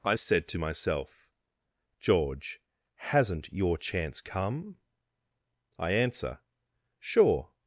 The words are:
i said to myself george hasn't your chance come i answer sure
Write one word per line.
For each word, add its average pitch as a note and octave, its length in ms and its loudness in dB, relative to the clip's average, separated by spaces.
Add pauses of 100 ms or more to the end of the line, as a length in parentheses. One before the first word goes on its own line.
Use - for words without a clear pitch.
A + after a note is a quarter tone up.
i G2+ 120 2
said - 340 2
to F2+ 120 -6
myself D#2 720 -4 (720)
george C#2+ 640 0 (340)
hasn't F#2+ 560 0
your F2 260 0
chance - 440 -6
come C3 560 -6 (1000)
i E2+ 120 -2
answer A2 480 -2 (600)
sure G#2+ 500 4 (160)